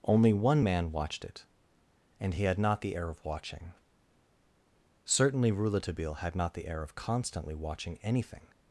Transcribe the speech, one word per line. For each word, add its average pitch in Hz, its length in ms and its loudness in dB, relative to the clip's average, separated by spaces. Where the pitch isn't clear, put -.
Only 110 300 6
one 123 320 4
man 87 280 2
watched 78 340 -4
it, - 200 -16
and 95 160 -2
he 92 100 -2
had 92 160 2
not 104 220 2
the 95 140 -4
air 85 140 -4
of - 160 -10
watching. 80 480 -8
Certainly 131 480 4
Rouletabille 95 640 -2
had 85 200 -6
not 87 180 -2
the 87 140 -10
air 80 160 -6
of - 120 -12
constantly 87 600 -6
watching 78 480 -8
anything. 113 440 -4